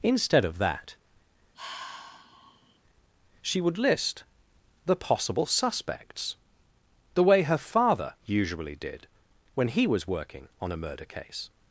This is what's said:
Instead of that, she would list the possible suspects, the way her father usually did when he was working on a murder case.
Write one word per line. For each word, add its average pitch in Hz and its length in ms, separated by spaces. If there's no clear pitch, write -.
Instead 202 420
of 80 120
that, 87 380
she - 200
would 170 160
list - 460
the 175 100
possible - 500
suspects, - 880
the 180 100
way 196 200
her 151 140
father 180 560
usually 82 500
did - 300
when 127 140
he 196 180
was 107 220
working 76 400
on 90 120
a 85 60
murder 78 280
case. - 440